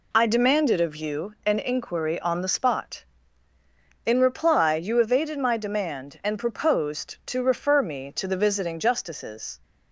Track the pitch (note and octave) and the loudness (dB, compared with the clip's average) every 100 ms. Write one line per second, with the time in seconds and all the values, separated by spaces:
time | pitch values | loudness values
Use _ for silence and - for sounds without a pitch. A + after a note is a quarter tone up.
0 | _ A3 A#3 A#3 B3 D4 D4 F3+ E3+ D3+ | _ 2 4 4 4 4 4 2 0 -2
1 | D#3 D3 G3+ - G#3+ G#3+ - B3+ - E3+ | -4 -4 -6 -4 -2 0 -2 -4 -4 -4
2 | D#3 E3+ F3 E3+ F#3 - B3+ E3+ - - | -2 -2 -2 -2 -2 0 0 0 -4 -18
3 | _ _ _ _ _ _ _ _ _ _ | _ _ _ _ _ _ _ _ _ _
4 | - B3 B3+ B3+ E4 C4+ D#3+ D#3 F3+ A#3+ | 0 2 2 2 2 4 4 2 0 0
5 | A3 B3+ D4+ C#4+ B3+ A#3 G#3 G#3 F3+ C#3 | 4 2 0 -2 0 0 -2 -4 -4 -6
6 | C#3 - G#3 G#3+ A#3+ - D#4+ G#3 D3 D3+ | -10 -8 -6 -2 -4 0 0 2 0 -6
7 | - - - B3+ B3 B3 C#4+ D4 G3+ C#3 | -10 -14 -8 -2 0 0 2 2 2 -6
8 | C#3 - F#3+ F#3 G#3 G3+ E3+ E3 G#3+ A#3+ | -8 -8 -4 0 0 0 -4 0 0 0
9 | - D3+ A#2+ A2 - - _ _ _ | -6 -10 -10 -10 -12 -14 _ _ _